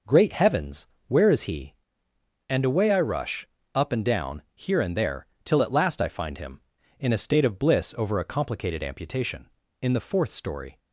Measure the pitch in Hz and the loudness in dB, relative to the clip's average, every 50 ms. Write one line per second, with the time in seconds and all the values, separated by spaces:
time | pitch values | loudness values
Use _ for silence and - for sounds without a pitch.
0 | _ - 131 151 - - - - 180 208 170 90 76 69 71 - - _ _ _ | _ 6 6 6 6 4 2 2 2 4 4 2 -4 -4 -6 -8 -8 _ _ _
1 | _ _ 117 156 208 214 160 120 - - 85 71 67 73 _ _ _ _ _ _ | _ _ 2 4 6 6 4 4 2 -2 -4 -6 -8 -12 _ _ _ _ _ _
2 | _ _ _ _ _ _ _ _ _ - 131 131 131 131 131 175 208 214 202 190 | _ _ _ _ _ _ _ _ _ -4 -2 0 0 2 2 2 2 2 2 2
3 | 160 113 90 71 65 - - - - _ _ _ _ _ _ 135 143 - 123 113 | 2 0 -2 -4 -4 -6 -8 -10 -12 _ _ _ _ _ _ -2 0 0 -2 -2
4 | 101 120 117 92 73 67 71 73 _ _ _ _ - - 190 170 107 87 87 98 | 0 0 0 0 -2 -6 -8 -12 _ _ _ _ -4 -2 0 0 0 0 0 0
5 | 110 78 67 69 - _ _ _ _ - 156 147 117 - 123 147 180 180 - - | -2 -2 -2 -6 -12 _ _ _ _ 0 2 2 2 2 2 0 2 0 0 -2
6 | - 80 - - 85 78 71 - 73 67 67 - _ _ _ _ _ _ _ _ | -4 -4 -2 -6 -6 -6 -6 -10 -12 -12 -14 -16 _ _ _ _ _ _ _ _
7 | 139 123 117 104 - - - 151 143 120 98 - 131 160 143 92 80 - - 120 | -2 0 0 0 0 2 2 2 2 2 0 0 2 2 2 2 2 -2 -2 -2
8 | 110 98 107 95 85 - - 143 147 - 120 - - 90 82 78 73 69 69 - | -2 0 0 -2 -2 -2 -4 -4 -2 -2 -4 -4 -4 -4 -4 -4 -6 -6 -8 -8
9 | 82 78 - 131 123 - - 73 - _ _ _ _ _ _ _ - 127 127 113 | -10 -6 -4 -4 -4 -4 -6 -10 -14 _ _ _ _ _ _ _ -2 0 0 0
10 | - - - 190 160 - - - - 95 76 71 67 69 - _ _ _ | -2 -2 0 0 0 0 -2 -6 -6 -6 -8 -8 -10 -12 -16 _ _ _